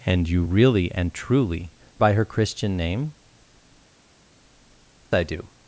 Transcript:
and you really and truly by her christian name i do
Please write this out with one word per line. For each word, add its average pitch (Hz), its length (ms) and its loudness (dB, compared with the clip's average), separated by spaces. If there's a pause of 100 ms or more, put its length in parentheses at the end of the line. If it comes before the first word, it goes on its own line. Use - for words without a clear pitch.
and 90 240 0
you 87 160 0
really 95 520 2
and 87 200 -4
truly 90 600 -2 (240)
by 107 160 4
her 107 120 2
christian 104 520 -2
name 101 380 -4 (2000)
i 90 80 4
do 78 240 -6 (220)